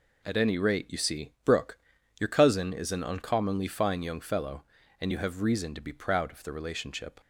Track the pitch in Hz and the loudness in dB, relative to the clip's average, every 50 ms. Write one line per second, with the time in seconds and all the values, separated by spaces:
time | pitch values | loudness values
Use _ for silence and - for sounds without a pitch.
0 | _ _ _ _ _ 101 92 104 110 110 95 87 95 107 104 90 - - 90 85 | _ _ _ _ _ -2 2 2 2 4 2 2 2 2 2 2 -2 -6 -6 -4
1 | - - 82 76 73 - _ _ _ - 123 87 - - - _ _ _ _ _ | -2 -2 -2 -4 -8 -12 _ _ _ 6 6 6 4 -4 -18 _ _ _ _ _
2 | _ _ _ - 110 - - - 151 143 104 95 87 92 92 - 80 90 98 90 | _ _ _ -4 -4 0 6 6 6 6 6 2 -2 -4 -4 -4 -4 -4 -4 -4
3 | 78 65 92 92 - - - 110 104 101 98 95 95 92 - - 107 101 92 90 | -2 -4 -6 -6 -2 0 0 2 2 2 0 0 -2 -4 0 0 0 2 2 0
4 | 85 85 82 80 - - 107 92 73 69 71 71 - _ _ _ _ _ _ _ | -2 -4 -6 -6 -4 -2 -2 -2 -2 -4 -8 -10 -14 _ _ _ _ _ _ _
5 | 92 95 92 80 101 95 87 92 101 110 120 107 90 80 71 73 71 73 71 - | -4 -2 -2 -2 -2 -4 -2 0 0 2 2 0 -2 -6 -8 -8 -10 -10 -12 -6
6 | - - 95 90 82 76 - - - - 71 78 78 82 80 - - 71 - - | -2 0 2 2 0 -2 -8 -12 -12 -10 -8 -6 -6 -6 -6 -6 -8 -8 -8 -8
7 | - - _ - _ | -10 -10 _ -16 _